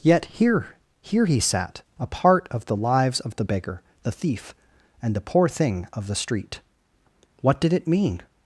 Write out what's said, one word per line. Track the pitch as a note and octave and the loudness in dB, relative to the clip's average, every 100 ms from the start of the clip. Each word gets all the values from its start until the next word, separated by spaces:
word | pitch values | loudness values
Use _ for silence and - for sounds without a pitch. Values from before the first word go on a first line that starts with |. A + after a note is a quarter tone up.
Yet | D#3 E3 | 6 4
here | - - A#3+ G3+ - - _ _ | 2 0 0 0 -4 -18 _ _
here | - G#3+ | -4 0
he | G#3 B2+ | 2 2
sat | - F#2+ F2+ - _ - | 0 -2 -4 -12 _ -12
a | D#3 | -10
part | - F3+ F#3 - | 2 4 4 2
of | A#2 | -8
the | - | -4
lives | G#2 A#2 C3 C3 B2 | -2 2 2 2 -2
of | A#2 - | -8 -6
the | |
beggar, | G#2 G2 - F#2 _ _ | -2 -2 -4 -12 _ _
the | B2 | -8
thief, | - F3 G#2+ - - _ _ _ _ | -4 -4 -4 -10 -20 _ _ _ _
and | A#2 | -4
the | G#2 | -4
poor | - F3+ F3 | 0 2 2
thing | - D3+ F#2 F2 | 0 -2 -2 -6
of | - G2 | -10 -6
the | |
street. | G2+ - G#2+ - - _ _ _ _ _ _ _ _ | -6 -4 -6 -6 -16 _ _ _ _ _ _ _ _
What | B2+ C#3 | 0 2
did | E3 | 2
it | F3+ - | 0 2
mean? | F3+ F3 F2 - _ | 0 0 -4 -10 _